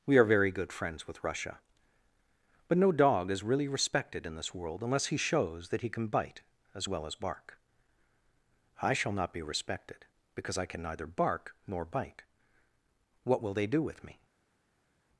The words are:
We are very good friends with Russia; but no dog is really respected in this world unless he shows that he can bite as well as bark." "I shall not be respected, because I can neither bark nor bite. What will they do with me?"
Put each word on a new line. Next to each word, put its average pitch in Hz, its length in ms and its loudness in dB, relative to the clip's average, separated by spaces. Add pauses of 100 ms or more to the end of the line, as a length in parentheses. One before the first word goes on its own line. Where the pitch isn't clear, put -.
We 139 100 8
are 123 60 12
very 104 260 6
good 92 240 -6
friends 85 320 -6
with - 180 -12
Russia; - 360 -4 (1080)
but 175 120 4
no 190 120 6
dog 135 380 6
is 95 140 0
really 139 240 0
respected 131 580 -2
in 82 100 -8
this 80 160 -8
world 85 300 -8
unless 131 260 0
he 151 100 -2
shows 85 520 0
that 113 120 -2
he 117 80 -4
can 113 180 -4
bite - 340 -2 (320)
as 98 160 -6
well 80 180 -4
as 76 100 -10
bark." - 440 -8 (1200)
"I 107 120 2
shall 117 180 -2
not 95 220 -2
be 85 80 -8
respected, - 640 -8 (300)
because - 200 -6
I 92 80 -2
can 90 180 -8
neither 80 240 -8
bark 87 480 -2 (140)
nor 90 160 -4
bite. 110 380 -8 (1000)
What 123 200 2
will 101 120 -4
they 104 120 2
do 143 160 2
with 104 220 -8
me?" - 160 -18 (1000)